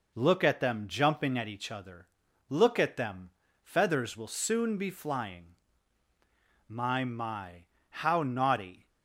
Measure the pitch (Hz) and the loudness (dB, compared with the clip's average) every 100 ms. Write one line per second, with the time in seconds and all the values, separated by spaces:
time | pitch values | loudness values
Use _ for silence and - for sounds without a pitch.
0 | _ - 127 185 151 135 131 110 104 95 | _ 0 2 6 4 4 -2 -2 -6 2
1 | 147 151 143 127 107 101 - 107 95 87 | 2 2 -2 -2 -4 -10 -10 -12 -12 -20
2 | - _ _ _ _ 143 240 - 151 - | -20 _ _ _ _ 4 4 6 0 0
3 | 113 92 92 _ _ _ _ 165 196 147 | -6 -6 -16 _ _ _ _ 2 2 2
4 | 113 113 110 - - 226 233 208 196 - | -2 -8 -10 -6 -2 0 0 -2 -4 -6
5 | 147 135 104 87 85 87 _ _ _ _ | -6 -4 -6 -10 -18 _ _ _ _ _
6 | _ _ _ _ _ _ _ 113 123 127 | _ _ _ _ _ _ _ -4 0 0
7 | 127 117 113 107 92 87 _ _ _ - | -2 -4 -6 -6 -10 -16 _ _ _ -4
8 | 156 170 139 123 135 120 92 90 _ _ | 0 2 0 2 2 2 -2 -16 _ _